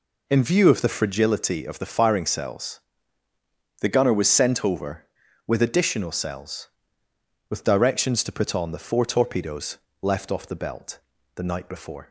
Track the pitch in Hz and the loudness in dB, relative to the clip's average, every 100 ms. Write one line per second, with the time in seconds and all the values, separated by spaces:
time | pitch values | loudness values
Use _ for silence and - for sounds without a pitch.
0 | _ _ _ 139 120 185 190 123 117 - | _ _ _ 2 4 6 8 6 2 0
1 | 104 98 110 104 - 85 69 80 92 - | -2 2 2 2 -2 -4 -6 -8 -6 2
2 | 113 104 82 - 67 57 - - _ _ | 2 2 -2 -4 -6 -10 -14 -14 _ _
3 | _ _ _ _ _ _ _ _ 110 123 | _ _ _ _ _ _ _ _ 0 2
4 | 135 104 101 - 127 123 104 82 73 76 | 4 4 2 4 2 2 0 -2 -6 -12
5 | _ _ _ _ - 113 117 170 175 113 | _ _ _ _ -2 2 2 2 -2 -4
6 | 87 - 78 69 69 - - _ _ _ | -6 -6 -6 -10 -12 -14 -16 _ _ _
7 | _ _ _ _ _ 101 - 98 123 127 | _ _ _ _ _ -2 2 4 4 2
8 | 135 123 - - 104 95 82 78 - 120 | -2 -2 -4 -4 -2 -2 -4 -8 -2 0
9 | 117 - 120 92 80 73 - - _ _ | 2 2 0 -2 -6 -8 -10 -14 _ _
10 | 98 95 - 95 - 87 78 64 - - | -2 -2 -2 -6 -6 -8 -8 -8 -14 -18
11 | _ _ _ - 90 90 - - - 71 | _ _ _ -8 -4 -6 -8 -14 -12 -14
12 | - | -14